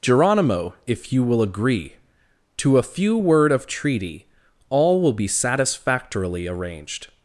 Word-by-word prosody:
Geronimo, 130 Hz, -, +3 dB
if 120 Hz, +1 st, -5 dB
you 130 Hz, -1 st, +3 dB
will 120 Hz, -2 st, +2 dB
agree 105 Hz, -, -3 dB, 0.6 s
to 135 Hz, -1 st, +3 dB
a -, -, +1 dB
few 205 Hz, -, -1 dB
word 155 Hz, -7 st, +4 dB
of 135 Hz, 0 st, -1 dB
treaty 100 Hz, -, -5 dB, 0.4 s
all 170 Hz, +7 st, +3 dB
will 150 Hz, -5 st, +3 dB
be 105 Hz, -2 st, -4 dB
satisfactorily 125 Hz, -5 st, -1 dB
arranged." 90 Hz, -4 st, -9 dB
125 Hz, 135 wpm, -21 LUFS, 95-145 Hz, 0.6 s, word